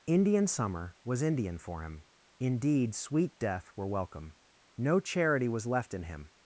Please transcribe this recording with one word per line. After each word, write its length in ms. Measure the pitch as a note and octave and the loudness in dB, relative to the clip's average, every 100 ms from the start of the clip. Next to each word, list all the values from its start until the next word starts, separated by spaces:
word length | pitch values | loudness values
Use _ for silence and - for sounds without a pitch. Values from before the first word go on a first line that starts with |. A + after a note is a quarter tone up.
| - | 4
Indian 400 | F3 G3+ G#3 G3+ | 4 6 4 2
Summer 500 | - G#2+ F2 F2 - | 0 -2 -2 -8 -10
was 180 | A#2+ B2 | -4 0
Indian 380 | D#3 D3 G2 E2+ | 0 0 -2 -4
for 240 | - E2 | -8 -8
him, 220 | D#2+ D#2 - _ _ _ | -8 -10 -16 _ _ _
indeed: 560 | B2+ B2 C#3+ C#3+ A#2 | -2 0 2 2 2
sweet 420 | G#2 - D3+ F3 _ | -2 -2 0 0 _
death 340 | A2 F#2 - | -2 -2 -6
were 100 | - | -8
welcome; 500 | G2 G2 F2+ D#2+ D#2 - _ _ _ | -4 -2 -4 -8 -14 -16 _ _ _
no 240 | - B2+ F#3 | -4 2 2
charity 480 | - F#3 E3 C#3+ B2 | 0 0 2 2 2
was 200 | A2+ A#2 | 0 0
left 260 | B2 A#2 | -2 -2
in 100 | F#2 | -6
him. 280 | E2 D2+ D2 _ | -6 -10 -12 _